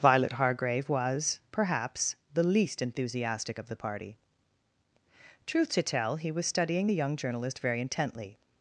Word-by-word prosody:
Violet 130 -1 +7
Hargrave 125 +1 +1
was, 135 +1 +1
perhaps, 170 - 0 0.2
the 170 - +4
least 180 -3 +3
enthusiastic 120 -2 -3
of 110 - -10
the 115 - -7
party. 105 -1 -7 1.3
Truth 325 -2 +2
to 175 - +4
tell, 125 -2 0
he 160 0 -4
was 170 +2 -2
studying 175 +3 +2
the 215 - +3
young 150 -4 0
journalist 130 -1 -3
very 120 -2 0
intently. 120 -6 -4
130 Hz, 145 wpm, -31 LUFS, 120-165 Hz, 1.3 s, Violet